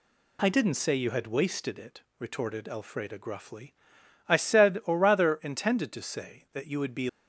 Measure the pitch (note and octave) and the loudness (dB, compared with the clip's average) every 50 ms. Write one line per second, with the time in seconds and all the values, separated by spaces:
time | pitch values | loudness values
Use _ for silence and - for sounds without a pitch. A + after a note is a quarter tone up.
0 | _ _ _ _ _ _ _ - - G3 F#3+ C4+ A#3+ F#3+ C3+ - - E3 C#3+ C3+ | _ _ _ _ _ _ _ 0 2 2 4 4 2 2 0 0 0 0 0 2
1 | B2+ A#2 G#2+ B2+ - A2 G#2+ C3 F3+ F3+ - - - B2+ F#2+ - G#2 A#2+ _ - | 0 0 -2 -2 -4 0 0 0 0 0 -2 -6 -6 -8 -8 -8 -14 -18 _ -20
2 | _ _ _ _ B2 A2+ - - B2 A2 G#2+ A2 G#2+ - B2+ A2 G#2 - - B2 | _ _ _ _ -12 -10 -6 -4 -4 -4 -4 -6 -8 -8 -10 -10 -10 -8 -8 -8
3 | G#2 G2 G#2+ G2 - A#2 G#2 F#2+ - - A2+ G#2+ B2 - _ _ _ _ _ - | -8 -8 -10 -10 -8 -8 -10 -10 -10 -16 -16 -16 -16 -18 _ _ _ _ _ -20
4 | _ _ _ _ _ - F3 D#3+ - - - A3 G#3 G3+ F3 G#3 - - E3+ E3+ | _ _ _ _ _ 2 2 2 2 4 8 8 8 8 6 -2 -2 -2 0 4
5 | F#3+ G3+ G#3+ F#3 F3+ D#3+ D3+ - - D3 C#3 - - G#3+ B3 A#3 D#3 A#2 - A#2 | 6 4 6 6 4 2 2 0 -4 -8 -8 -2 0 0 0 0 -2 -6 -8 -12
6 | - - - - F#2+ F#2 - - _ _ _ C#3 - D#3 C#3+ C#3+ C#3+ C3 A#2+ C3 | -10 -10 -10 -10 -12 -12 -18 -20 _ _ _ -10 -8 -4 -4 -4 -4 -4 -4 -4
7 | B2+ B2 _ _ _ | -4 -4 _ _ _